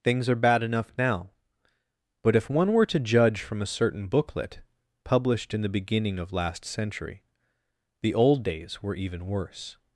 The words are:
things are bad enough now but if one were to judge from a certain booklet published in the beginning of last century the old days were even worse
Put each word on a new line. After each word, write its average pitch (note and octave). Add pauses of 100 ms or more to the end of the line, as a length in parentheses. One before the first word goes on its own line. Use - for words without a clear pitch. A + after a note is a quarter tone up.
things B2
are B2+
bad A#2
enough A#2
now G#2+ (920)
but A2+
if A2
one F3+
were A3+
to E3+
judge A2+
from G#2+
a G2+
certain G#2
booklet - (420)
published B2+
in G#2+
the G#2
beginning G2+
of F2+
last F2
century G#2 (800)
the A2
old C3
days E2+
were G2+
even F2+
worse - (180)